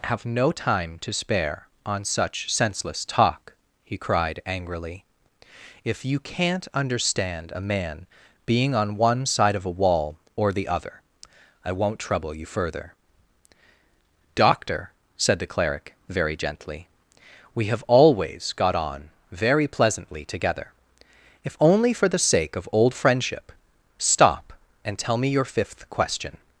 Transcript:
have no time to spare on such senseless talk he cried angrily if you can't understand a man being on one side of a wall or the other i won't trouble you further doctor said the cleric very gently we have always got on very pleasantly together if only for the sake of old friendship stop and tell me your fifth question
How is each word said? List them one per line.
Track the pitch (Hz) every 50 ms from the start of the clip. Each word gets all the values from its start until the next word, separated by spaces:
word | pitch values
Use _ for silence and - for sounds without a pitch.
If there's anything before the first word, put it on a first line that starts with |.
| -
have | - 120 110 -
no | 120 117 123 127 156
time | 170 - - 135 110 95 85 82 82 82
to | - - 104
spare | - - - 110 92 80 73 78 - - _ _ _ _
on | 104 101 101 101
such | - - - 95 - - - - -
senseless | - - 127 107 - - - - - - -
talk | - - - 113 87 - - _ - _ _ _ _ _ _ _
he | _ 101
cried | - - - 104 85 82 80 80 - _
angrily | - 92 92 90 87 87 85 85 82 87 95 _ _ _ _ _ _ _ _ - - - - - - - - _
if | 117 110 - -
you | 131 139 143
can't | _ - - - 180 175 180 185 - - -
understand | 139 139 127 127 117 - - - - 95 92 87 80 82 82 -
a | 92
man | 95 101 101 98 90 80 76 80 90 _ _ - - - _ _ _
being | - 113 120 127 139 135
on | 110 107 104 104
one | 98 117 117 120 127 135
side | 131 - - 107 104 101
of | 98 90
a | 92
wall | 87 90 95 92 87 80 76 76 78 _ _ _ _
or | - 107 101
the | 92 98 95
other | 90 87 82 - - - - _ _ _ _ - _ _ - - _ _ _ _
i | -
won't | 95 92 104 101 110 -
trouble | - - 101 85 80 78 78
you | 78 80
further | - - 107 90 82 76 73 76 82 - _ _ _ _ _ _ _ _ _ _ _ _ _ _ _ _ _ _ _ _ _ _ _ _ _ _ _ _
doctor | - 117 - - - - - 87 - - - _ _ _ _ _
said | - - - 101 85
the | 92
cleric | - - - 87 76 71 - _ - _ _ _ -
very | 92 92 82 78 78
gently | - - 73 76 _ - - 76 80 87 _ _ _ _ _ _ _ - - - - - - _
we | 120 110
have | 101 117 110 -
always | - 120 123 151 160 135 98 85 - - 85 - - -
got | - 101 92 87
on | 87 78 73 67 71 73 78 _ _ _ _
very | - 87 110 117 139 156 151
pleasantly | 139 - - 120 113 - - 85 _ - 78 73
together | - - 92 - 90 82 - - - _ _ _ _ _ _ - _ _ _ _ _ _ _ _
if | 139 - _
only | 151 160 190 214 233 247 233
for | - 208 190
the | 180 175
sake | - - - 90 80 78 -
of | 95 - -
old | - 107 113 127 -
friendship | - - 135 123 131 - - - - _ - - _ _ _ _ _ _ _ _
stop | _ - - - - 151 101 - - - - - - _ _ _ _ _
and | 110 101
tell | - - - 117
me | 117 131 139
your | 139 139 131
fifth | - - 117 101 - - - - _
question | - - 90 - - - - 73 - - _ _ _ _